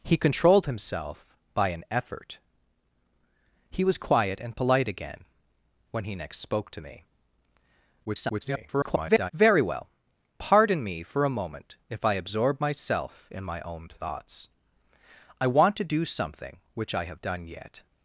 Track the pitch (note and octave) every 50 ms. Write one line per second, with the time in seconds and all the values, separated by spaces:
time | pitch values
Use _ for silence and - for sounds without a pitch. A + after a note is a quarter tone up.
0 | _ - E3 - - D3+ C3 - - E3+ F#3+ G3+ - D3 B2 G#2 - - - E2+
1 | D2+ D2 - - _ _ _ _ _ _ _ G#2+ G2+ F#2+ E2+ E2 - _ A2 B2
2 | - - - - - - - - _ _ _ _ _ _ _ _ _ _ _ _
3 | _ _ _ _ _ _ _ _ _ _ _ _ _ _ - - F#3 F#3 F3+ -
4 | - - C#3+ A#2+ G#2+ G2 G2 - A#2 A#2 - - B2+ B2+ B2+ C3+ C3 A2 F#2+ -
5 | D#2+ C#2 C#2+ - - _ _ _ _ _ _ _ _ _ _ _ _ _ - A2+
6 | F#2+ G#2+ G2+ F2+ D2+ D#2 - - - - G#2+ G#2+ G#2 - - - D2+ C#2+ - -
7 | _ _ _ _ _ _ _ _ _ _ _ _ _ _ _ _ _ _ _ _
8 | _ A2 G#2+ - - A#2+ G#2+ G#2 - - C3+ - - - - C#3 C#3 - - D#3
9 | D#3 D#3 G#3+ A3 G3 F3+ - D#3 G#3+ A3+ G#3 E3 A2+ F2 C#2 - - _ _ _
10 | _ _ _ _ _ _ _ _ - - G3 G#3 A3 G3+ F#3+ D#3 A#2 G2 F2+ E2
11 | E2 - - C#3+ C#3+ C#3 C3 A2 F#2 E2+ D#2+ C#2 - _ - _ _ _ A#2 G2+
12 | - A2 G2+ F#2+ F2+ F#2+ G2+ A2 A#2 C3+ C#3+ - D3 D3 D3+ - - - A2 E2+
13 | C#2 - - - _ _ - F#2+ F#2+ F2+ E2 E2+ D#2+ F2 E2+ E2 E2 E2 - -
14 | E2 D#2+ D2 - - - - - - _ _ _ _ _ _ _ _ _ _ _
15 | _ - - - - _ - _ C3 B2+ B2 C#3+ E3 G3+ G#3 - G3+ D#3+ D#3 D#3
16 | E3 - - - G#2 D2+ D#2 - - C2+ D2+ - _ _ _ A2 A2 - - F#2
17 | E2+ F2 F2 F2 - G2+ F2+ F2 E2+ D#2+ D#2+ - - - - - _ _ _ _